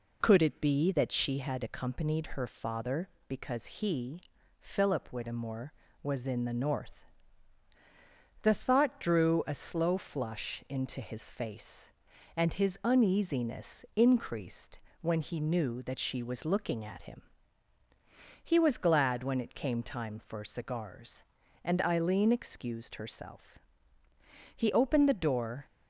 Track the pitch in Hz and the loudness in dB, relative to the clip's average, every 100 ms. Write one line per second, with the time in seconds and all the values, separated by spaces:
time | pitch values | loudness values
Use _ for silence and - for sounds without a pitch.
0 | _ _ - 190 160 - 147 139 170 175 | _ _ 6 6 6 2 2 4 2 2
1 | 120 - - 135 135 131 135 - 123 - | 0 0 -2 -2 -4 -4 -6 -4 -4 -2
2 | 151 160 156 - 120 - 117 113 120 143 | -2 -2 -2 -4 -4 -6 -4 -4 -2 -4
3 | 190 _ _ 135 - 120 - - 214 143 | -4 _ _ -8 -4 -6 -6 -4 -2 -2
4 | 123 165 - _ _ _ - - 196 180 | -4 -10 -16 _ _ _ -6 0 2 2
5 | - 123 117 117 113 113 139 _ _ _ | -2 -6 -4 -4 -4 -6 -10 _ _ _
6 | 143 139 127 247 240 240 247 131 - - | -4 -4 -2 -2 0 0 0 -2 -4 -16
7 | - - - - - _ _ _ - - | -20 -20 -20 -20 -20 _ _ _ -20 -20
8 | - - _ - 214 214 - 262 294 - | -20 -20 _ 0 2 2 4 4 4 0
9 | 175 170 160 165 - 143 - 170 165 185 | 2 4 6 4 0 -6 -4 0 2 0
10 | - 143 113 110 - - - 139 131 - | -2 -4 -4 -4 -8 -10 -6 -4 -4 -6
11 | - 113 - - 117 104 - - - _ | -8 -10 -10 -6 -6 -6 -12 -12 -16 _
12 | _ - - - 170 - 196 185 226 254 | _ -20 -10 0 0 2 0 0 2 4
13 | 208 196 190 139 165 - - - - - | 6 4 2 -2 -2 -6 -10 -14 -6 4
14 | 240 247 - 113 95 - - - - _ | 6 6 2 -8 -8 -14 -16 -18 -20 _
15 | 160 165 - 165 151 175 139 120 127 131 | 0 0 0 -2 0 2 0 -2 -6 -4
16 | - 127 120 123 156 202 - 117 107 107 | -4 -4 -4 -4 -2 -2 -2 -6 -6 -12
17 | - - _ _ _ _ _ _ _ _ | -14 -16 _ _ _ _ _ _ _ _
18 | _ - - - - 330 330 - 170 156 | _ -20 -20 -20 2 4 4 4 4 4
19 | 131 123 127 131 120 - 139 120 117 135 | 4 0 -2 -2 -4 -4 -2 -2 -4 -6
20 | 113 107 - 107 107 - - 123 104 - | -6 -8 -10 -10 -8 -8 -6 -6 -6 -12
21 | 117 - _ _ _ _ - 180 175 170 | -14 -16 _ _ _ _ -2 0 2 2
22 | 165 190 214 240 - - 120 113 - - | 2 4 4 2 -2 -8 -6 -6 -8 -10
23 | 110 - 92 - - - _ _ _ _ | -10 -10 -12 -14 -20 -20 _ _ _ _
24 | _ _ - - - - 226 226 269 294 | _ _ -20 -20 -20 -2 2 2 4 4
25 | 285 208 156 127 113 127 - _ | 4 4 0 0 -2 -6 -12 _